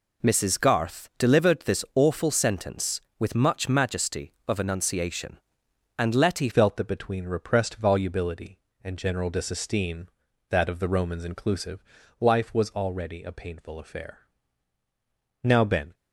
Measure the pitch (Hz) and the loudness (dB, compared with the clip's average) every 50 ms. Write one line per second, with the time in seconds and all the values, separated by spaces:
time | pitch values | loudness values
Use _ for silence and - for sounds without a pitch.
0 | _ _ _ _ - 120 107 - 104 95 - - - 135 120 82 80 - - - | _ _ _ _ 0 2 2 2 0 -2 -2 2 4 4 4 4 0 -4 -10 -16
1 | - - _ _ 127 120 131 165 165 185 165 - - - 101 - - _ _ 131 | -20 -20 _ _ 4 6 6 6 6 4 2 2 0 -2 -2 -2 -4 _ _ 4
2 | 139 156 143 - - 156 - - - 120 101 87 - - - - - - - - | 4 4 2 0 -2 -2 0 0 0 0 -2 -2 -8 -12 -8 -6 -6 -6 -6 -8
3 | _ _ _ _ 113 104 - 113 131 160 - - - - 127 143 135 117 - 95 | _ _ _ _ -4 -2 2 2 2 2 2 0 -2 0 2 2 2 0 -2 -4
4 | - - - 80 69 - _ _ _ - 113 95 95 98 95 95 - - - 87 | -4 -4 -6 -8 -10 -10 _ _ _ -4 -2 -2 -2 -2 -2 -2 -2 -4 -2 -2
5 | 85 87 - - - - - _ _ _ _ _ _ _ _ _ _ _ _ - | -4 -4 -4 -8 -10 -10 -16 _ _ _ _ _ _ _ _ _ _ _ _ -2
6 | 120 117 113 127 151 180 - - 147 117 - 120 107 101 - - 101 - 98 - | 0 2 4 4 2 2 2 -2 -4 2 4 4 4 4 2 -4 -6 -6 -6 -8
7 | - - 98 92 90 90 90 82 _ - - 117 110 - - - 110 101 98 98 | -6 -8 -8 -8 -6 -6 -6 -6 _ 2 2 2 2 0 -6 0 2 4 4 4
8 | 95 92 87 95 87 87 82 - - 92 - _ _ _ _ _ _ 95 92 87 | 2 -2 -2 -2 -4 -4 -6 -8 -12 -16 -18 _ _ _ _ _ _ -10 -10 -4
9 | - 95 90 90 90 87 87 92 - - 87 - - - - 104 92 85 82 82 | -4 -4 -2 -2 -4 -2 -2 -4 -4 -4 -6 -8 -4 -2 -2 -2 -2 -2 -6 -10
10 | 87 - _ _ _ _ _ _ _ _ - 90 85 85 90 87 95 87 95 92 | -12 -16 _ _ _ _ _ _ _ _ 0 2 2 0 -2 -4 -2 0 0 0
11 | 90 85 87 85 85 87 90 - - 110 98 90 - 90 85 - _ _ _ - | 0 -2 -4 -6 -8 -10 -10 -4 -2 -2 -2 -2 -4 -10 -12 -14 _ _ _ -20
12 | _ _ _ _ 120 117 113 117 113 - - 117 107 - _ 104 98 95 90 92 | _ _ _ _ 4 4 4 4 0 0 0 0 0 0 _ -4 -4 -4 -4 -6
13 | 85 82 85 85 95 87 85 - - 87 82 78 _ - 78 80 - - - 82 | -8 -8 -10 -12 -12 -12 -14 -12 -12 -12 -12 -12 _ -12 -12 -12 -14 -12 -12 -12
14 | 80 - - _ _ _ _ _ _ _ _ _ _ _ _ _ _ _ _ _ | -12 -12 -16 _ _ _ _ _ _ _ _ _ _ _ _ _ _ _ _ _
15 | _ _ _ _ _ _ _ _ - 120 123 117 113 101 95 80 71 82 - _ | _ _ _ _ _ _ _ _ 2 4 4 6 4 4 2 -2 -2 -6 -18 _
16 | _ _ | _ _